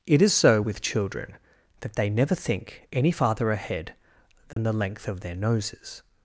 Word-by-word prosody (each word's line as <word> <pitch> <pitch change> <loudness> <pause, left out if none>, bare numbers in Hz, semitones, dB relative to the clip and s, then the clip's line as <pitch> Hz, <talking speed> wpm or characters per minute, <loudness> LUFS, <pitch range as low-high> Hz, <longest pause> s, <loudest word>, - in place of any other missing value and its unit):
It 150 -3 +6
is 205 +2 +7
so 110 - +7
with 105 -1 -3
children 100 -3 -3 0.4
that - - -10
they 105 -1 0
never 130 - +2
think - - -6
any 130 +7 +3
farther 115 -8 +1
ahead 105 -3 -4 0.6
than 115 - -5
the 110 -1 0
length 105 0 -4
of 95 -3 -6
their 90 -1 -9
noses. 110 +3 -3
110 Hz, 175 wpm, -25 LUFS, 105-125 Hz, 0.6 s, is